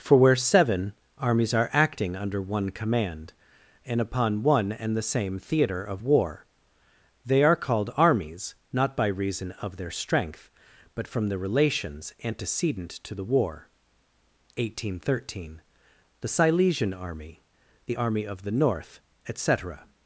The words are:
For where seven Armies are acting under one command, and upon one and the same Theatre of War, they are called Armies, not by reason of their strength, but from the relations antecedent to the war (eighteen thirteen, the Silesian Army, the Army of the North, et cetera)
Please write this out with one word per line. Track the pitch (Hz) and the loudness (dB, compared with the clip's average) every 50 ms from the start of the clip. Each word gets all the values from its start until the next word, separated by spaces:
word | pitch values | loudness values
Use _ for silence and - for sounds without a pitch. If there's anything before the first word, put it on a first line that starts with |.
For | - - 143 | 6 6 8
where | 131 127 131 127 | 8 10 8 6
seven | 123 - - - 190 165 120 101 90 92 104 - _ _ _ _ - | 4 2 4 6 6 6 6 2 0 0 -4 -8 _ _ _ _ -4
Armies | 139 123 117 117 117 107 120 | 0 2 2 2 2 2 2
are | 113 113 - | 0 0 2
acting | - 147 156 151 - - 107 90 90 | 2 2 2 2 0 -4 -4 -4 -2
under | 95 101 101 95 101 | -4 -4 -4 -4 -4
one | 95 95 104 104 98 98 | -4 -4 -4 -4 -4 -4
command, | - - 110 110 117 120 107 90 80 78 80 82 _ _ _ _ _ _ _ _ _ _ _ | -6 -4 -2 0 0 0 0 -2 -4 -10 -14 -16 _ _ _ _ _ _ _ _ _ _ _
and | 123 120 117 | -4 -2 -2
upon | 117 113 - 127 120 110 104 104 | -2 -2 -2 -2 0 0 0 0
one | 113 151 147 123 101 98 | 2 2 2 2 2 -2
and | 110 - 113 110 110 | -4 -4 -4 -2 -2
the | 110 107 | -2 -2
same | - - 127 104 95 95 | -2 -2 -2 -2 -2 -6
Theatre | 92 - - 160 156 143 98 95 90 101 | -8 -6 -2 0 0 2 0 0 -6 -6
of | 104 98 95 | -6 -8 -6
War, | 110 131 147 131 95 80 73 - _ _ _ _ _ _ _ _ _ _ _ _ _ _ _ _ _ | 0 2 4 4 4 0 -6 -12 _ _ _ _ _ _ _ _ _ _ _ _ _ _ _ _ _
they | 117 135 135 143 | 0 2 4 6
are | 156 170 | 4 4
called | - - - 123 107 104 113 - | 2 0 0 0 0 0 -2 0
Armies, | - 160 170 143 104 78 76 82 92 - - - _ _ _ | 2 4 4 4 2 -2 -6 -10 -12 -12 -14 -14 _ _ _
not | - 127 135 131 131 | -2 0 0 0 0
by | - 113 | 0 0
reason | 104 95 95 98 98 92 - 95 90 90 - | 0 0 0 -2 -2 -2 -4 -8 -10 -8 -8
of | - 98 90 | -10 -10 -8
their | 90 90 87 | -8 -10 -8
strength, | - - - - 170 143 98 80 - - - _ _ _ _ _ - _ - _ _ | -8 -8 -4 0 0 0 0 -2 -8 -14 -20 _ _ _ _ _ -20 _ -20 _ _
but | 117 107 - | -8 -8 -4
from | - 120 107 | -2 -2 0
the | 101 98 | 0 -2
relations | 92 92 98 107 135 156 147 - - - 82 73 76 80 - _ _ - | -2 -2 0 2 2 2 2 2 -2 -6 -8 -10 -12 -14 -16 _ _ -8
antecedent | 117 117 - 101 - - - - 165 120 95 87 85 | -8 -6 -6 -8 -6 -4 -2 -2 -2 -2 -4 -8 -10
to | - - - - 107 | -12 -16 -12 -12 -10
the | 92 95 | -8 -4
war | 104 131 135 104 85 78 76 - _ _ _ _ _ _ _ _ _ _ _ _ _ _ _ _ _ _ | 0 2 2 2 0 -4 -10 -18 _ _ _ _ _ _ _ _ _ _ _ _ _ _ _ _ _ _
(eighteen | - 120 110 - - - 104 92 87 | -6 -6 -4 -6 -6 -6 -6 -6 -4
thirteen, | - - 135 113 - - - 98 85 78 78 80 _ _ _ _ _ _ _ _ _ _ _ _ | -2 -2 -2 -2 -4 -10 -12 -12 -12 -12 -16 -18 _ _ _ _ _ _ _ _ _ _ _ _
the | - 123 | -8 -4
Silesian | - - 165 160 165 175 185 185 156 - 117 98 92 | 0 2 4 4 4 4 4 4 4 2 0 -2 -2
Army, | 92 90 87 82 78 78 78 80 _ _ _ _ _ _ _ _ _ _ | -4 -8 -8 -8 -8 -12 -14 -16 _ _ _ _ _ _ _ _ _ _
the | - 120 | -8 -4
Army | 120 117 117 110 107 104 | -2 -2 0 0 -2 -4
of | 101 101 95 | -4 -8 -8
the | 101 101 | -6 -4
North, | 107 131 156 127 92 78 - - - - _ _ _ _ _ | 0 2 2 2 2 -2 -6 -12 -20 -20 _ _ _ _ _
et | - 117 - | -10 -10 -4
cetera) | - - 135 - 92 90 76 - - _ _ _ _ | 0 0 0 0 -2 -10 -12 -12 -18 _ _ _ _